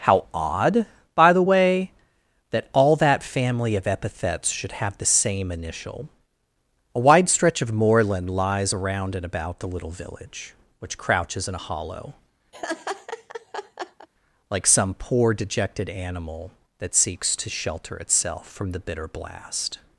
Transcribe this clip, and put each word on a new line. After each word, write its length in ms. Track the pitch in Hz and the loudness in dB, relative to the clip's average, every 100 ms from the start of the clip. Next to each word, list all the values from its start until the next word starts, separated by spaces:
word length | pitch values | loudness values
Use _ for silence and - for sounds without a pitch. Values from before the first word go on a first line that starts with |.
(How 240 | - 101 - | 6 4 4
odd, 540 | - 78 90 135 226 214 _ _ | -4 -2 2 2 2 -2 _ _
by 180 | - 165 | 6 6
the 120 | 180 | 8
way, 500 | 185 190 185 185 185 _ _ _ _ _ _ | 4 4 4 2 -4 _ _ _ _ _ _
that 180 | 113 - | -4 0
all 240 | 139 139 | 4 6
that 260 | 156 151 139 | 6 4 2
family 540 | - 139 123 120 117 | 0 -2 0 0 0
of 100 | 101 | 0
epithets 640 | 98 95 104 - 95 85 - | 0 -2 -4 -4 -4 -2 -4
should 220 | - - | -4 -8
have 260 | - 104 - | -4 -6 -2
the 80 | |
same 460 | 101 - 113 98 92 | 0 2 2 -2 -4
initial!) 560 | 85 82 - - - 151 _ _ _ _ _ _ _ _ | -6 -8 -10 -12 -12 -14 _ _ _ _ _ _ _ _
A 60 | 123 | 2
wide 280 | 127 165 185 | 8 8 6
stretch 320 | - 170 - | 4 2 2
of 120 | 120 | -2
moorland 560 | 107 110 113 104 95 90 | 2 6 6 4 0 -2
lies 440 | 92 95 98 98 | -2 0 0 -2
around 440 | 95 95 98 95 95 | -2 -2 -4 -4 -6
and 100 | 85 | -6
about 320 | 87 85 85 | -6 -6 -8
the 100 | 98 | -8
little 220 | 87 82 | -8 -8
village, 640 | 87 - - - - - _ _ _ | -10 -12 -12 -16 -16 -18 _ _ _
which 200 | 95 - | -14 -8
crouches 500 | - 95 85 - 92 | 0 0 0 -6 -6
in 80 | |
a 140 | 90 - | -8 -8
hollow, 500 | 80 82 - - - _ _ _ - - 330 - 392 - 453 _ 466 _ - - - 359 _ - _ _ _ _ | -8 -8 -10 -14 -18 _ _ _ -14 -10 -8 -8 -12 -12 -16 _ -18 _ -14 -14 -16 -16 _ -20 _ _ _ _
like 160 | 98 - | -2 2
some 280 | - 95 | 2 2
poor 400 | 95 - 127 117 | -4 -2 2 2
dejected 560 | 107 101 - 98 - 92 | 2 -2 -2 -2 -4 -8
animal 640 | 95 90 90 80 80 85 _ _ _ | -6 -8 -8 -10 -12 -14 _ _ _
that 180 | 90 - | -2 0
seeks 400 | - 90 - - | 0 -2 -6 -4
to 140 | 107 | -6
shelter 480 | - 98 82 - 90 | -6 -6 -6 -10 -14
itself 520 | - - 87 80 - | -4 -2 -2 -8 -12
from 220 | - 98 | -8 -6
the 80 | 87 | -6
bitter 280 | - 80 80 | -8 -10 -10
blast. 720 | 82 85 85 - - - - _ | -12 -12 -14 -10 -8 -8 -10 _